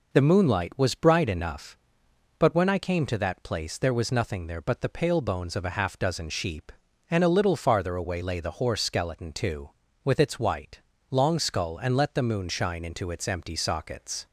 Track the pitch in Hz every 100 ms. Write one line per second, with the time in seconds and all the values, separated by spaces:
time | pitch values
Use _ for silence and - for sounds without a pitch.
0 | _ 127 139 190 175 95 87 - 131 -
1 | 160 165 120 87 82 78 - - _ _
2 | _ _ _ _ 160 165 185 196 - 180
3 | 139 107 95 90 - 87 78 - 135 120
4 | 113 123 110 98 82 82 - 123 - -
5 | 170 170 107 90 87 101 90 95 95 -
6 | 98 87 80 - 95 76 - - _ _
7 | _ 170 180 180 202 160 - 107 90 90
8 | 85 87 90 90 80 - 123 104 - 101
9 | 85 80 85 - 101 73 69 _ _ _
10 | 139 131 143 - 110 78 - - _ _
11 | _ 131 143 170 - 113 85 82 127 127
12 | 147 - 120 107 90 - 95 85 85 82
13 | 90 85 - 90 - 80 - 85 - -
14 | - - -